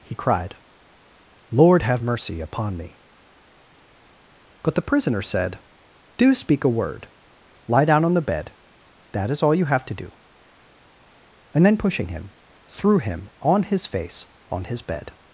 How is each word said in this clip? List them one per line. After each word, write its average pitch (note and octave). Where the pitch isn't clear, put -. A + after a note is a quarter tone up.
He -
cried, F2+
"Lord E3
have B2
mercy A#2
upon G2+
me;" D#2
but -
the E3+
prisoner C3
said, F#2
"Do C4
speak -
a C#3+
word; G2+
lie A#2+
down D3+
on E3+
the F3
bed, E2+
that G#2
is D3
all D#3
you F3+
have C#3
to -
do;" F#2
and D#3+
then G#3+
pushing F3+
him, E2+
threw G#3
him G2
on F3+
his -
face -
on F#2
his A#2+
bed. -